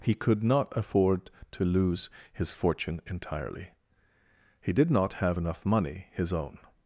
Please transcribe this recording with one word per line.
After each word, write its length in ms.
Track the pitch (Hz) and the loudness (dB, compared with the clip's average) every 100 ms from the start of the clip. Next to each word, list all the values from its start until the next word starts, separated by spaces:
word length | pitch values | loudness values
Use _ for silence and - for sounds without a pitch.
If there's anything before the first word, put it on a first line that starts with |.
He 120 | - | 0
could 300 | 107 - 107 | 0 2 2
not 320 | 113 139 - | 2 2 0
afford 540 | - 101 101 95 92 - - - | -6 0 2 4 2 -2 -20 -20
to 140 | - | -2
lose 440 | 92 92 92 85 - - - | 0 2 2 0 -4 -6 -20
his 180 | - 85 | -6 -4
fortune 500 | - 87 80 - 82 | 2 0 0 -4 -8
entirely. 680 | - 90 - 78 58 50 90 _ _ _ _ _ _ _ _ _ | -8 -10 -6 -8 -8 -10 -14 _ _ _ _ _ _ _ _ _
He 120 | - | -2
did 160 | 92 165 | 2 4
not 240 | 120 95 | 4 2
have 240 | - 92 87 | 0 -2 0
enough 280 | 85 80 | -4 -4
money 440 | 98 110 78 92 - | 0 0 0 -8 -12
his 200 | - 87 | -6 -2
own. 260 | 87 71 - - _ | -2 -6 -14 -20 _